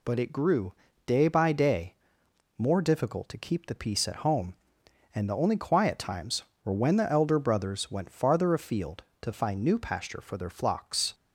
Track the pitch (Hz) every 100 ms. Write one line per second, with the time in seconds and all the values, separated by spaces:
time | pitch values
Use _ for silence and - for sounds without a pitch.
0 | - 120 117 135 165 143 92 _ _ _
1 | - 123 160 160 160 151 143 92 87 _
2 | _ _ _ _ _ - 117 180 156 156
3 | 117 95 - - - 170 - 110 113 101
4 | - 87 156 147 90 - _ _ _ _
5 | _ 107 101 104 180 220 - 170 208 90
6 | - 90 92 - - _ 107 98 127 208
7 | 214 151 156 156 131 107 95 101 - 98
8 | 85 - 127 170 180 160 - 113 76 85
9 | _ _ - - 110 98 123 226 - 95
10 | - - - 101 90 - 120 87 _ -
11 | - - _